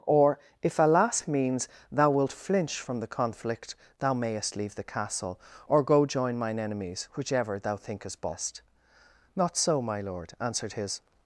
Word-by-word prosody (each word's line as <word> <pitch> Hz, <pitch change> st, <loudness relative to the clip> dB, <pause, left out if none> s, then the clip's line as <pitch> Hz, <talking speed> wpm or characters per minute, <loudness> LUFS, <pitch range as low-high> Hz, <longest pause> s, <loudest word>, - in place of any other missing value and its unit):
Or, 145 Hz, -1 st, +7 dB, 0.2 s
if 165 Hz, -1 st, 0 dB
ALAS 175 Hz, +9 st, +6 dB
means 130 Hz, -4 st, 0 dB, 0.2 s
thou 150 Hz, 0 st, +6 dB
wilt 140 Hz, -1 st, +3 dB
flinch 180 Hz, +3 st, -1 dB
from 125 Hz, -3 st, -5 dB
the 115 Hz, -, -5 dB
conflict, 115 Hz, -1 st, -4 dB, 0.2 s
thou 135 Hz, -1 st, +2 dB
mayest 115 Hz, -4 st, -2 dB
leave 105 Hz, 0 st, -5 dB
the -, -, -8 dB
Castle, 105 Hz, -4 st, -4 dB, 0.3 s
or 150 Hz, +1 st, +6 dB
go 145 Hz, +1 st, +6 dB
join 125 Hz, -3 st, -1 dB
mine 110 Hz, -1 st, -2 dB
enemies, 105 Hz, -4 st, -5 dB
whichever 125 Hz, -8 st, -1 dB
thou 105 Hz, +1 st, -2 dB
thinkest 100 Hz, -2 st, -10 dB
best." -, -, -5 dB, 0.7 s
"Not 175 Hz, -2 st, +1 dB
so, 160 Hz, -7 st, +4 dB
my 105 Hz, -4 st, -3 dB
lord," 90 Hz, -4 st, -9 dB
answered 115 Hz, -3 st, -2 dB
his 100 Hz, -3 st, -4 dB
120 Hz, 160 wpm, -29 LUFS, 105-145 Hz, 0.7 s, Or